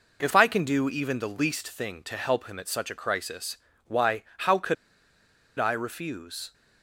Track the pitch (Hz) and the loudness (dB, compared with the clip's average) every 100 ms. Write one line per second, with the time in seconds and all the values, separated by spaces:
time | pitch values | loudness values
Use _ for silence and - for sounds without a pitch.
0 | _ _ 143 196 226 208 139 139 135 147 | _ _ 4 6 6 4 2 2 2 -2
1 | 139 127 107 104 151 - - - 113 85 | -2 -2 -4 0 -2 -2 -10 -8 -8 -6
2 | - 113 - 127 - 95 92 117 107 104 | -10 -6 0 0 0 -10 -6 -4 -4 -6
3 | - 98 - 90 - - _ _ _ 113 | -2 -2 -4 -8 -8 -10 _ _ _ 2
4 | 117 110 _ - - 190 - 160 _ _ | 2 2 _ -2 4 4 4 -2 _ _
5 | _ _ _ _ _ - 110 117 117 - | _ _ _ _ _ 0 0 0 -4 -8
6 | 170 101 85 - - _ _ _ | -8 -10 -10 -12 -12 _ _ _